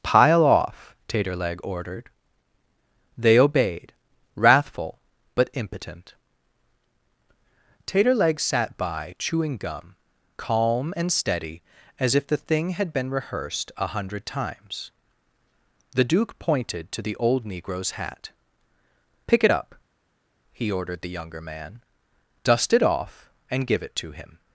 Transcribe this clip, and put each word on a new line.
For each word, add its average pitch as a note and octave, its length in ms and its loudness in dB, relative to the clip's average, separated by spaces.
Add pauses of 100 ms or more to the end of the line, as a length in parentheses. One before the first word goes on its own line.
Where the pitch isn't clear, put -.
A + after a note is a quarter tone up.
"Pile D3+ 400 6
off," - 520 2 (120)
Taterleg F2+ 560 -4
ordered. F#2 460 -8 (1080)
They A2+ 220 6
obeyed, B2+ 540 2 (420)
wrathful A2+ 640 4 (360)
but B2+ 200 2
impotent. F2+ 600 -10 (1700)
Taterleg F#3+ 540 2
sat - 380 -2
by, D#2+ 420 -6
chewing D#3 380 -2
gum, E2 400 -10 (400)
calm A#2 580 0
and E3+ 160 -2
steady E2+ 520 -4 (360)
as B2+ 160 0
if C#3 120 2
the D3+ 100 0
thing D#3+ 340 -2
had F3 220 -4
been C3 180 -2
rehearsed - 680 -6
a F#2+ 100 -2
hundred G2+ 380 -6
times. - 680 -8 (1040)
The B2+ 120 2
Duke F#3 320 0
pointed A#2+ 540 -4
to - 100 -8
the G#2+ 140 -6
old A#2+ 300 0
negro's F#2 460 -6
hat. - 400 -10 (920)
"Pick A#3 180 4
it G3+ 100 4
up," - 260 -2 (760)
he G#2+ 200 -4
ordered F2+ 300 -6
the F2+ 120 -10
younger E2 280 -10
man; D#2 400 -12 (640)
"dust - 280 2
it A#3+ 100 4
off - 480 -2 (200)
and C3 160 -2
give G#2+ 160 0
it - 140 -12
to E2 160 -8
him." D#2+ 260 -16 (160)